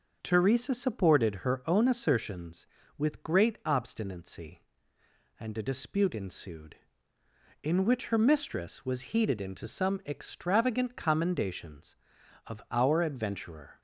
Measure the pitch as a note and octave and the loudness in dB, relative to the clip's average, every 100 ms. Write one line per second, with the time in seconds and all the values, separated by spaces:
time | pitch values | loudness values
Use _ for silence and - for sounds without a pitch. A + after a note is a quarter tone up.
0 | _ _ - F3+ F#3 A#3 - B3+ B3+ - | _ _ 2 4 4 2 0 -2 -2 2
1 | F3 D3 A2 G2 B2 C3 - F#3+ B3 B3 | 6 6 4 0 -2 -2 2 2 4 2
2 | - A#2+ - F#2 E2+ D#2+ - _ _ - | 2 2 0 -8 -8 -12 -20 _ _ -4
3 | D3+ - - F3 A3+ A3 D#3+ C3+ A#2+ - | -4 -4 0 4 2 0 0 0 -2 -6
4 | G2+ F2+ - - D#2 E2+ _ _ _ _ | -6 -6 -10 -10 -12 -14 _ _ _ _
5 | _ _ _ _ A2 A2 A2 C3 - G3+ | _ _ _ _ -6 -4 -2 -4 -2 2
6 | G3 G#2+ G2 - - E2 D#2 - _ _ | 2 0 -6 -6 -8 -10 -14 -20 _ _
7 | _ _ _ _ _ _ D3+ F3+ F#3+ B3 | _ _ _ _ _ _ 0 2 2 0
8 | - A3 A#3 D4+ - G2 E2+ - B2+ B2+ | 2 4 4 4 0 -6 -6 -6 -4 -4
9 | - A3+ G#3 G#2+ F#2+ F#2+ A2 - F#3+ G3 | -2 0 2 0 -4 -6 -6 -2 0 -2
10 | - C#3+ - - F3+ G3+ A#3+ A3+ B3+ - | -6 -8 -8 -6 0 2 2 -2 -4 -2
11 | - D#3 E3+ D#3+ G2+ - D#2+ D2 - - | 0 2 0 0 -2 -4 -12 -14 -18 -20
12 | _ _ - - - A2 - B2 C3 D#3+ | _ _ -20 -20 -12 -12 -4 0 2 2
13 | E3 C3+ G#2+ G2+ - D#2+ C#2+ - | 0 -2 -4 -4 -8 -14 -16 -20